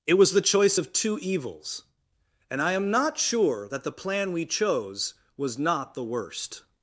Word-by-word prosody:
"It 170 - +6
was 195 0 +8
the 200 +2 +5
choice 200 -1 +5
of 180 - -2
two 215 -1 +1
evils, 175 - -5 0.7
and - - -2
I 175 - +2
am 195 +2 0
not 290 +8 +1
sure 225 - +2
that 135 +4 -7
the - - -4
plan 195 0 -3
we 165 -2 -3
chose 100 - -1 0.2
was 135 -3 -4
not 165 +2 -1
the 125 - -7
worst. 120 +1 -7
185 Hz, 185 wpm, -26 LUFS, 140-200 Hz, 0.7 s, was